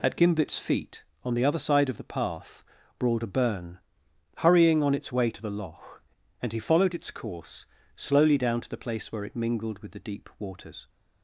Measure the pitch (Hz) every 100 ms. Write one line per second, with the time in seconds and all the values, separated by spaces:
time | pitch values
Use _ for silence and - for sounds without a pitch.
0 | 131 - 170 160 - - - 120 - -
1 | _ _ 127 120 131 151 - 143 139 120
2 | - 135 104 82 - - _ _ _ _
3 | 123 117 110 135 123 98 87 90 _ _
4 | _ _ _ - 165 175 165 156 147 139
5 | - 127 120 - 107 101 92 80 - -
6 | _ _ _ _ 120 113 - 165 190 117
7 | - - 110 85 - - - _ _ -
8 | - 143 156 143 120 117 - - 123 113
9 | - 110 104 117 117 117 110 101 98 101
10 | 107 101 - _ 98 92 82 - - _
11 | _ _